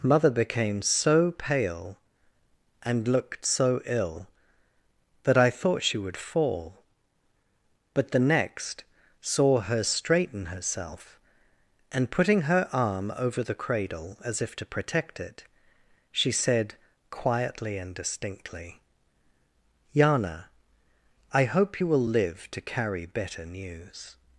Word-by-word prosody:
Mother 150 +3 +6
became 115 -3 -1
so 160 - +5
pale 135 - -3 0.8
and 120 -1 -2
looked 125 0 -1
so 125 -2 +3
ill 95 -7 -3 1.0
that 130 -1 +5
I 125 -1 +8
thought 180 +10 -1
she 115 - +2
would 95 -3 -8
fall, 95 - -3 1.1
but - - 0
the 130 - +3
next 145 +4 +1 0.4
saw 135 -3 +4
her 115 +1 -1
straighten 165 - +1
herself, 90 +1 -6 0.7
and 130 -2 -1
putting 200 +1 +4
her 180 +5 +2
arm 105 -5 -1
over 125 -1 -2
the 110 -2 -6
cradle 95 -9 -4
as - - -3
if - - -5
to - - -7
protect - - -4
it, - - -12 0.7
she - - +3
said 115 -4 +1 0.4
quietly 120 -4 -2
and 90 -1 -10
distinctly, 90 -3 -8 1.1
"Yana, 145 - +3 0.9
I 135 0 +6
hope 185 +9 +1
you 180 - 0
will 145 -6 +3
live 115 -8 -1
to - - -8
carry 100 -7 -4
better 90 -1 -7
news." 90 -1 -13
120 Hz, 120 wpm, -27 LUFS, 95-140 Hz, 1.1 s, I